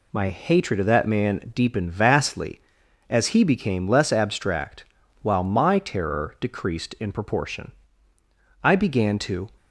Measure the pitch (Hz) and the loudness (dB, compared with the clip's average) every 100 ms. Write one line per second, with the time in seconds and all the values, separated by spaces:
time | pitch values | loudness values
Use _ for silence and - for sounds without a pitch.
0 | _ 110 98 90 - 170 - 101 98 117 | _ -4 -4 -4 0 0 2 0 4 2
1 | 107 107 104 98 - - 120 107 87 87 | 2 0 0 -2 -6 -2 -2 -2 -6 2
2 | 113 143 139 - 78 - _ _ _ _ | 4 6 2 -6 -10 -10 _ _ _ _
3 | _ 117 - 220 190 123 110 92 92 127 | _ -2 2 2 4 2 -2 -4 2 2
4 | 151 113 104 - 98 82 71 - - _ | 2 0 0 -4 -4 -4 -6 -14 -20 _
5 | _ _ 107 95 92 110 160 196 196 101 | _ _ -2 -2 0 0 2 0 -2 -6
6 | 78 73 76 _ 123 - 98 82 - - | -4 -4 -6 _ -8 -4 -6 -4 -8 -8
7 | 107 104 101 101 73 - - _ _ _ | -6 -6 -4 -6 -6 -10 -14 _ _ _
8 | _ _ _ _ _ _ 143 190 202 131 | _ _ _ _ _ _ 2 4 2 2
9 | 107 104 - 92 95 _ _ | 2 0 -4 -6 -6 _ _